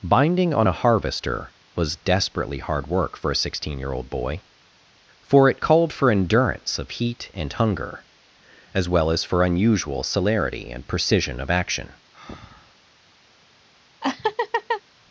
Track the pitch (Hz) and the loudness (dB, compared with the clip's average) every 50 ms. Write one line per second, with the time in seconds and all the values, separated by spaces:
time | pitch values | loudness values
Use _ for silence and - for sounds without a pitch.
0 | - 87 104 113 143 160 180 180 185 175 156 101 110 95 85 - - 120 117 98 | 2 2 4 4 4 4 2 2 0 2 2 2 2 2 2 2 2 2 2 2
1 | 76 67 - - - 67 58 55 - - _ _ _ _ _ 87 85 76 80 - | 0 -4 -6 -6 -6 -6 -6 -6 -8 -12 _ _ _ _ _ -2 -2 -2 -4 -6
2 | _ - 92 98 - - _ 90 64 55 71 67 - - 78 71 69 76 85 95 | _ 0 2 2 0 -2 _ -6 -6 -4 -6 -8 -6 -4 -4 -4 -4 -2 -2 -2
3 | 80 - - - - 78 71 - - - - - - 78 73 67 65 67 65 64 | -2 -2 -6 -6 -4 -4 -2 -2 -4 -6 -6 -8 -8 -8 -6 -6 -6 -6 -6 -6
4 | 65 - 69 65 62 65 76 90 _ _ _ _ _ _ _ _ _ _ _ _ | -6 -6 -6 -6 -4 -4 -6 -8 _ _ _ _ _ _ _ _ _ _ _ _
5 | _ _ _ _ _ _ - 139 135 135 - - - - 160 165 170 156 - - | _ _ _ _ _ _ 6 8 8 6 4 0 2 4 4 4 4 0 0 0
6 | 143 127 107 98 92 87 104 117 131 101 - - _ - - - 71 - - - | 2 4 4 4 2 4 4 4 4 2 -2 -4 _ -8 -8 -8 -8 -10 -6 -4
7 | 120 120 120 _ - - - 98 78 71 - - 113 110 95 - - 90 - - | -4 -4 -4 _ -16 -12 -8 -8 -6 -6 -2 0 0 0 0 -2 -4 -10 -10 -16
8 | _ _ _ _ _ _ _ _ _ _ - - - _ - 98 90 87 87 85 | _ _ _ _ _ _ _ _ _ _ -20 -20 -20 _ -2 -2 0 2 2 2
9 | 80 80 82 82 - - - 87 90 92 87 87 101 117 110 92 - 73 67 67 | 4 4 2 0 0 0 2 2 2 4 4 4 4 4 2 2 0 -4 -6 -6
10 | 67 - - 98 92 101 110 104 76 62 - 58 - - 60 62 67 - - 87 | -4 -2 -2 0 0 2 0 0 -2 -2 -4 -8 -10 -10 -12 -12 -8 -6 -4 -4
11 | - - 113 92 - 67 62 64 65 65 87 90 87 - - - - - - _ | 0 2 2 2 0 -2 -6 -8 -2 0 0 0 0 -2 -6 -8 -8 -14 -18 _
12 | _ _ _ - - - 69 - - - - - - _ _ _ _ _ _ _ | _ _ _ -20 -18 -18 -18 -18 -18 -20 -20 -20 -20 _ _ _ _ _ _ _
13 | _ _ _ _ _ _ _ _ _ _ _ _ _ _ _ _ _ _ _ _ | _ _ _ _ _ _ _ _ _ _ _ _ _ _ _ _ _ _ _ _
14 | - 269 269 - - 415 415 - 453 - - 427 - _ 466 403 _ _ _ _ | -6 -6 -6 -2 -4 -4 -2 -2 -6 -2 -4 -6 -2 _ -6 -6 _ _ _ _
15 | _ _ | _ _